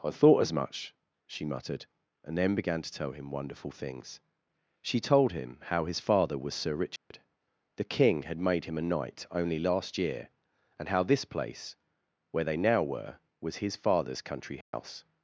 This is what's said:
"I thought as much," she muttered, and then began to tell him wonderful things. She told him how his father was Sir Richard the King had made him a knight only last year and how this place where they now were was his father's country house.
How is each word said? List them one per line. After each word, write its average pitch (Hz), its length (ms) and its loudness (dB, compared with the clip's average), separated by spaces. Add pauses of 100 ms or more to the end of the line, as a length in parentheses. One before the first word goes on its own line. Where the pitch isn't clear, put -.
"I 73 60 -2
thought 147 320 8
as - 100 2
much," - 440 -4 (320)
she - 160 -8
muttered, 69 420 -6 (380)
and 80 140 -4
then 95 180 2
began 87 260 0
to - 120 -12
tell 71 180 -4
him 71 200 -10
wonderful 69 380 -8
things. - 520 -10 (600)
She - 200 0
told 139 320 6
him 65 300 -8
how 85 200 0
his 87 160 -4
father 85 380 4
was 69 180 -6
Sir 80 180 -4
Richard - 460 -6 (560)
the - 100 -4
King 101 380 4
had 80 140 -8
made 87 280 0
him 82 120 -4
a 78 40 -2
knight 82 500 -4
only 85 260 0
last 90 400 -2
year 73 320 -2 (480)
and - 120 -10
how 92 120 2
this 117 220 2
place - 540 -8 (540)
where 82 120 0
they 78 140 -2
now 101 260 4
were 58 360 -6 (220)
was 80 160 -6
his 104 180 -4
father's 78 460 0
country - 360 -8
house. - 480 -12 (180)